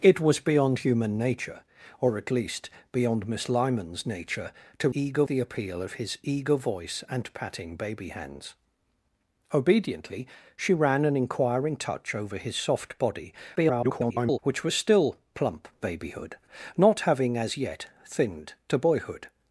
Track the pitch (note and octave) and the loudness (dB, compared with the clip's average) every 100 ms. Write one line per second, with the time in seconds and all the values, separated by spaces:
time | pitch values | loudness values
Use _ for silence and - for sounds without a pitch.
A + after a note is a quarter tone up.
0 | F#3+ F3 D#3 D3 - D3 C3+ B2+ C3 A#2 | 8 8 4 4 4 4 4 2 2 2
1 | A2 G#2+ B2 A#2+ - - _ _ - - | 2 0 0 -2 -6 -12 _ _ -20 0
2 | B2+ G#2+ - B2+ A2 - - - _ B2 | 0 0 -2 -2 -2 -8 -12 -20 _ -2
3 | A#2+ A2+ G2 A2 - A#2+ C3 A#2+ E2+ F2 | 0 0 -2 -6 0 0 2 0 -4 -8
4 | - F#2 E2 - E2+ - - _ C#3+ C3 | -6 -6 -6 -8 -8 -14 -20 _ -2 0
5 | C#3+ C#3 C#3+ C3+ A#2+ - G2 F2+ F#2+ - | -2 2 2 2 -2 -6 -6 -6 -8 -6
6 | A2 - - C#3+ C3+ D3 B2+ F#2+ E2+ - | -8 -6 -4 -4 0 0 0 -6 -8 -12
7 | - B2+ - - G#2+ - E2+ E2+ G#2+ A2 | -6 -6 -6 -8 -10 -8 -10 -8 -8 -6
8 | F2+ G2 C#2+ C#2 - - _ _ _ _ | -10 -10 -12 -12 -16 -20 _ _ _ _
9 | _ _ _ _ _ D3+ C3 A3 F#3 E2 | _ _ _ _ _ 0 4 4 2 -8
10 | - F#2 B2+ - - - - F3 D3 C#3 | -10 -10 -12 -18 -20 -6 0 4 4 4
11 | D3+ C#3 B2 - B2 B2 D3 C#3+ - D2+ | 4 2 0 0 0 0 -2 -4 -6 -6
12 | - A2 G#2 G2+ A#2+ - - C3 - - | -6 -6 -6 -8 -6 -4 0 -2 -2 -2
13 | A#2 - - - - - D#3+ A#2+ A#2+ - | -2 -2 -14 -18 -6 2 2 4 0 0
14 | A#2 A#2 A#2+ C3+ C#3+ B2+ D#3+ - - G#3 | -2 0 0 0 0 -2 -2 -2 4 4
15 | C#3 - _ - C3+ D#2 - _ G2+ E2 | 4 -2 _ -4 -4 -4 -18 _ -6 -6
16 | D#2+ - - - _ - - - G3+ G#3 | -8 -10 -14 -16 _ -18 -8 4 4 6
17 | - C3+ B2+ A#2+ A2 - A#2+ - - _ | 0 2 2 0 -2 -4 -6 -8 -14 _
18 | - - A#2+ D#2+ D#2 - - C3+ E3 C#3+ | -8 -2 0 -2 -16 -20 -2 2 2 2
19 | - - - _ _ | -2 -12 -14 _ _